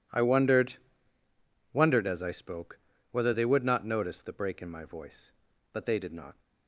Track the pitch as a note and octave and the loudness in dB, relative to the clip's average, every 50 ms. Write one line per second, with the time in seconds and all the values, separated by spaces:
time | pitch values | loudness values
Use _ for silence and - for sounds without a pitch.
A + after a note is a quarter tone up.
0 | _ _ - A#2 A#2+ A#2+ B2+ C3+ C3+ C3 C3 B2+ B2 A#2+ - - _ _ _ _ | _ _ 0 0 2 4 4 4 6 6 6 4 4 2 -4 -18 _ _ _ _
1 | _ _ _ _ _ _ _ _ _ _ _ _ _ _ - C3 D#3 D#3+ C#3 A#2 | _ _ _ _ _ _ _ _ _ _ _ _ _ _ 2 2 4 6 4 2
2 | F#2+ F#2+ F2+ E2+ F2+ F2+ F2 - - - F2+ E2+ E2 _ - _ _ _ _ _ | 2 0 -4 -4 -4 -6 -6 -8 -10 -10 -10 -10 -10 _ -18 _ _ _ _ _
3 | _ _ - B2 A#2 A#2+ A2+ A2 A#2 A#2 C#3 C#3 B2 B2+ B2 A#2 - A2 A2 A2 | _ _ -4 0 0 0 2 2 2 2 2 2 2 2 0 0 0 -2 -2 -2
4 | G2 F2+ E2+ - - F2+ - - G2+ G2 F2+ - F2+ F2 E2+ D#2+ D#2+ D2+ - D#2+ | -2 -4 -8 -10 -12 -14 -8 -4 -4 -6 -4 -6 -10 -12 -10 -12 -12 -12 -12 -12
5 | D2 C#2+ - - - - _ _ _ _ _ _ _ _ - - - - A2+ G#2 | -12 -14 -16 -20 -20 -20 _ _ _ _ _ _ _ _ -10 -8 -2 -2 -2 -2
6 | F#2 E2+ D#2+ E2+ C#2+ C#2 - _ _ _ _ _ _ | -2 -6 -10 -12 -14 -14 -18 _ _ _ _ _ _